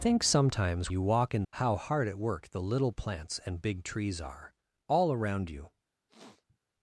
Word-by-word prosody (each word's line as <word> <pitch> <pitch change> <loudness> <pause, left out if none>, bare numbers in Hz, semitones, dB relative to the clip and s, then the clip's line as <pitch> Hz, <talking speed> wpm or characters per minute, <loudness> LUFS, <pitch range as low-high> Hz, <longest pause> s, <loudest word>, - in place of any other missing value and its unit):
Think 235 0 +4
sometimes 100 - +4
you 95 0 -1
walk 115 +6 +3
in 110 - +2
how 120 -4 +1
hard 145 0 0
at 100 -1 -7
work 105 -6 -3
the 95 - -6
little 125 +7 +1
plants 95 -8 -6
and 90 -2 -6
big 95 -2 -4
trees 105 -5 -3
are, 80 - -12 0.3
all 160 +2 +5
around 100 -7 -2
you. 70 -3 -14
105 Hz, 165 wpm, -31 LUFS, 90-125 Hz, 0.3 s, all